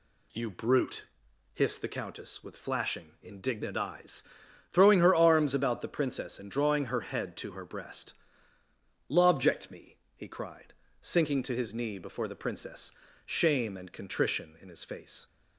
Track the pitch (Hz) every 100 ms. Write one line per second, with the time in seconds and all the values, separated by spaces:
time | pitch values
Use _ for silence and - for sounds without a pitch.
0 | _ _ _ 110 117 90 113 131 113 -
1 | - _ _ _ _ - 139 - 110 135
2 | 104 - - - 104 - - 127 107 -
3 | 80 _ - 101 113 110 113 101 98 82
4 | - - - - - - _ 170 202 196
5 | 175 165 165 160 147 131 131 120 - -
6 | 135 - 90 - 98 131 147 147 127 120
7 | - 127 95 - 107 92 92 101 - -
8 | - - _ _ _ _ _ _ _ _
9 | _ 156 180 147 131 - - - - _
10 | _ _ 107 - 98 80 - - _ _
11 | - 175 143 139 127 123 113 113 117 98
12 | 95 - 107 101 127 101 90 82 - -
13 | - - - - 165 139 113 95 92 -
14 | 101 - 123 - 82 80 95 82 - 92
15 | 82 - - _ _